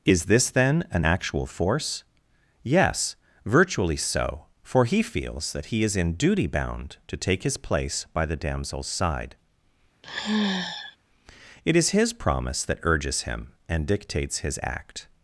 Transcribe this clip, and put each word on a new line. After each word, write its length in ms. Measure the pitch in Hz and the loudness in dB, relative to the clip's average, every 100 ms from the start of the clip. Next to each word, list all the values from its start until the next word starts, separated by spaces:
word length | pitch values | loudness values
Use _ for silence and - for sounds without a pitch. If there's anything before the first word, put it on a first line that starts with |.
Is 220 | - 92 | 6 4
this 240 | 98 113 - | 6 4 4
then 340 | 131 131 160 - | 2 4 2 0
an 140 | 87 | 2
actual 420 | 80 90 - 73 | 2 2 0 -4
force? 600 | 65 - 85 143 - - _ _ _ _ _ _ | -4 -2 0 0 -2 -8 _ _ _ _ _ _
Yes, 540 | 110 170 139 - - - _ _ | 0 4 4 0 -6 -8 _ _
virtually 520 | 92 131 185 - 90 73 | 2 4 4 2 0 0
so; 480 | - - 62 71 - _ | -2 -2 -2 -6 -16 _
for 220 | - 131 | 0 2
he 180 | 120 208 | 4 2
feels 480 | 220 85 62 64 - | 0 -4 -6 -8 -6
that 160 | 71 - | -8 -4
he 160 | 110 | 0
is 140 | 110 98 | 0 2
in 160 | 85 | 0
duty 340 | 82 160 208 90 | 2 2 2 0
bound 480 | 80 62 58 67 - - | -2 -4 -6 -10 -16 -12
to 80 | - | -6
take 260 | - 95 | 0 0
his 140 | 143 - | 0 -6
place 500 | - 82 67 - - | -2 -2 -2 -6 -4
by 120 | 82 | -2
the 120 | 80 76 | -2 -2
damsel's 500 | 76 69 69 69 69 | -4 -4 -6 -8 -8
side. 480 | - 90 67 58 - _ _ _ _ _ _ - - 208 214 202 185 180 - - _ _ _ - - - - | -2 -2 -2 -8 -16 _ _ _ _ _ _ -12 -8 -2 0 0 -2 -6 -10 -16 _ _ _ -20 -20 -20 -4
It 100 | - | 2
is 140 | 170 170 | 4 4
his 240 | 196 233 | 2 2
promise 500 | 233 - 67 62 - | 0 0 0 -2 -4
that 160 | - - | -4 -2
urges 400 | 80 80 69 - | 2 2 0 -4
him 280 | - 58 60 _ - | -4 -8 -10 _ -4
and 180 | 82 | -2
dictates 540 | 73 101 - - 71 - | 2 0 0 -4 -2 -4
his 180 | 78 - | -6 -4
act. 460 | - 62 - - - _ | -6 -6 -10 -16 -16 _